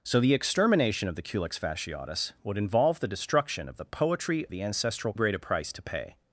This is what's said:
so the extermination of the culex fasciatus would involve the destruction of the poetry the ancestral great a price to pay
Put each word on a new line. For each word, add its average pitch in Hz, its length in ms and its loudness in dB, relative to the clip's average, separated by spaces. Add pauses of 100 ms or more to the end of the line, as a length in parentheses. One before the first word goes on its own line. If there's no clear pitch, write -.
so - 160 4
the 127 140 6
extermination 143 720 2
of 85 80 -2
the 87 60 -6
culex 85 380 -2
fasciatus 78 720 -4 (100)
would 101 140 -4
involve 113 420 4
the 127 80 -2
destruction 98 640 -2
of - 80 -14
the 76 80 -8
poetry 160 640 -2
the 90 120 -6
ancestral 104 520 -2
great 107 200 2
a 92 60 -2
price 82 320 -2
to 92 100 -12
pay - 340 -8 (160)